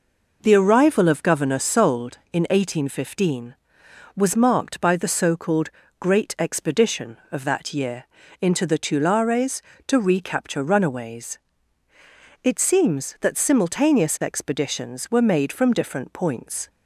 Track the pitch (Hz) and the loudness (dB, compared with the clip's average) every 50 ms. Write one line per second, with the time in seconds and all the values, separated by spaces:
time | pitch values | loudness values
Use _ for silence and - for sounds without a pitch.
0 | _ _ _ _ _ _ _ _ - 220 208 202 190 196 220 254 285 311 - 233 | _ _ _ _ _ _ _ _ 4 6 6 6 6 6 6 6 6 6 4 4
1 | 185 165 151 - - 185 165 143 147 135 135 135 - - - 240 220 160 127 120 | 4 4 2 2 2 2 2 2 2 -2 0 -2 -2 0 2 2 2 2 2 -2
2 | 120 123 - _ _ _ - 175 170 - 185 196 196 - - 170 139 139 - - | -6 -10 -14 _ _ _ -2 -2 0 2 0 0 0 -2 -4 -4 -4 -4 -4 -8
3 | 131 - - - 202 170 139 120 120 120 - _ _ _ _ _ _ - - - | -8 -8 -4 -2 -2 -2 -2 -4 -8 -14 -20 _ _ _ _ _ _ -20 -20 -20
4 | - - _ 190 202 185 - 226 240 254 226 151 - - - - - 175 180 175 | -20 -16 _ -2 -2 0 2 4 4 4 4 2 0 -4 -8 -2 0 0 0 0
5 | 185 175 - - 196 170 165 165 - - 160 160 156 - _ _ _ _ _ _ | -2 -4 -2 0 0 0 0 0 -2 -2 0 0 -2 -4 _ _ _ _ _ _
6 | - 180 196 208 220 - - - 170 156 - - _ 165 143 214 233 214 - - | -2 0 0 0 0 -4 -6 -6 -4 -4 -4 -6 _ -2 2 2 2 2 0 -8
7 | 117 113 113 _ _ _ - 139 131 147 135 - - - - 143 123 120 120 123 | -10 -14 -16 _ _ _ -10 -6 -4 -4 -4 -4 -6 -8 -6 -4 -4 -4 -6 -10
8 | - _ _ _ - - - _ - 180 180 - 180 151 160 147 - - 156 143 | -14 _ _ _ -20 -20 -10 _ 0 0 0 0 0 -2 -2 -2 -2 -2 -2 0
9 | 147 170 202 220 226 226 233 240 254 262 - - _ - - _ _ - 277 262 | 0 2 2 0 0 0 0 -2 -2 -4 -6 -10 _ -18 -20 _ _ 0 0 2
10 | 208 185 185 185 - - 160 - _ - - 147 135 147 202 208 196 151 127 123 | 2 2 0 0 -2 -4 -6 -6 _ -6 -8 -6 -2 2 2 2 2 0 -2 -4
11 | 117 113 117 117 117 - - _ _ _ _ _ _ _ _ _ _ _ _ _ | -10 -10 -14 -14 -14 -14 -16 _ _ _ _ _ _ _ _ _ _ _ _ _
12 | - - - _ - - - _ - 254 - - - - 370 381 349 226 151 135 | -20 -20 -20 _ -20 -20 -20 _ -2 -2 -2 0 -2 0 2 2 2 2 0 -2
13 | 135 - - _ - 185 - - - - 294 240 180 165 - - 277 311 302 233 | -6 -10 -10 _ -2 -2 -2 0 0 2 2 2 2 0 0 0 2 2 4 4
14 | 160 151 - - 160 - - - - - 143 156 143 - - - 123 120 123 127 | 2 0 0 -4 -6 -6 -6 -8 -6 -6 -4 -4 -2 -4 -4 -8 -8 -10 -10 -12
15 | - - 233 240 240 220 185 147 139 139 - - 254 254 226 175 151 - - 139 | -6 -2 0 2 2 4 2 2 0 -2 -2 0 0 2 2 0 -2 -4 -6 -8
16 | 127 - _ - 185 165 123 107 - - - - - - _ _ _ | -8 -8 _ -4 -2 -2 -2 -4 -10 -12 -10 -10 -10 -12 _ _ _